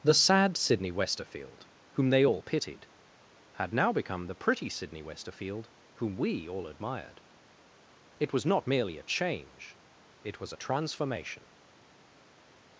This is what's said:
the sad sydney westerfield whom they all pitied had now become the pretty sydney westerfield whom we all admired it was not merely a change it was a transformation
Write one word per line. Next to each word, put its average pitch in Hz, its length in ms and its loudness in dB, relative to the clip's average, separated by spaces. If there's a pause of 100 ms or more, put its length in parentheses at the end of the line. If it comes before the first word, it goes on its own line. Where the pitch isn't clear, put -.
the 147 120 6
sad 196 420 6
sydney 95 340 2
westerfield 80 760 -4 (240)
whom 131 180 2
they 135 160 6
all 107 180 2
pitied - 440 -4 (680)
had 92 180 -4
now 165 200 4
become 95 340 -2
the 90 80 -8
pretty 233 340 -2
sydney 80 340 -10
westerfield 95 680 -10 (260)
whom 104 220 -4
we 120 320 -2
all 90 180 -6
admired 87 540 -8 (1000)
it 147 140 -2
was 120 140 0
not 180 200 2
merely 117 300 0
a 71 60 -14
change - 760 -6 (440)
it 104 180 -8
was 95 120 -8
a - 60 -10
transformation 135 920 -4 (1300)